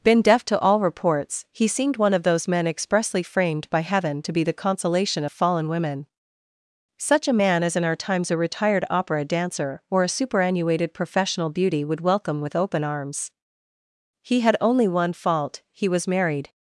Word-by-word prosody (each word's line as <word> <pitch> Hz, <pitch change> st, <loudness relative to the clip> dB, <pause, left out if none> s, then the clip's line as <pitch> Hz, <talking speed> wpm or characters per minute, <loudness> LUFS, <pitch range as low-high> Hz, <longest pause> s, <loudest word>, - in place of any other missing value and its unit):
Been 225 Hz, 0 st, +6 dB
deaf 225 Hz, +3 st, +6 dB
to 205 Hz, -, +1 dB
all 200 Hz, +2 st, +4 dB
reports, 170 Hz, -5 st, -1 dB
he 225 Hz, -, +1 dB
seemed 265 Hz, +5 st, 0 dB
one 205 Hz, -3 st, +3 dB
of 180 Hz, -, -1 dB
those 170 Hz, -3 st, +1 dB
men 175 Hz, -2 st, +1 dB
expressly 200 Hz, +5 st, 0 dB
framed 170 Hz, -4 st, -2 dB
by 165 Hz, -, +1 dB
heaven 160 Hz, -5 st, -2 dB
to 160 Hz, -, -6 dB
be 165 Hz, -2 st, 0 dB
the 165 Hz, -, 0 dB
consolation 185 Hz, -3 st, -1 dB
of 145 Hz, -, -4 dB
fallen 175 Hz, -3 st, 0 dB
women; 150 Hz, -4 st, -4 dB, 0.9 s
such 300 Hz, +1 st, +2 dB
a 255 Hz, -6 st, +3 dB
man 185 Hz, -4 st, +3 dB
as 170 Hz, +1 st, 0 dB
in 175 Hz, -, +1 dB
our 165 Hz, 0 st, +1 dB
times 180 Hz, 0 st, -2 dB
a 170 Hz, -, 0 dB
retired 185 Hz, +4 st, 0 dB
opera 160 Hz, -5 st, -1 dB
dancer 170 Hz, -3 st, -4 dB
or 190 Hz, -1 st, +3 dB
a 180 Hz, -, 0 dB
superannuated 175 Hz, -8 st, 0 dB
professional 180 Hz, -1 st, -1 dB
beauty 160 Hz, -2 st, -1 dB
would 160 Hz, +1 st, -4 dB
welcome 180 Hz, -4 st, 0 dB
with 150 Hz, -1 st, -5 dB
open 175 Hz, -3 st, -1 dB
arms. 145 Hz, -1 st, -5 dB, 0.9 s
He 245 Hz, -1 st, 0 dB
had 225 Hz, -2 st, +4 dB
only 230 Hz, 0 st, +3 dB
one 175 Hz, -1 st, 0 dB
fault, 160 Hz, -6 st, -2 dB
he 205 Hz, -, -3 dB
was 180 Hz, 0 st, -1 dB
married. 165 Hz, -7 st, -1 dB
175 Hz, 185 wpm, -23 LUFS, 160-195 Hz, 0.9 s, Been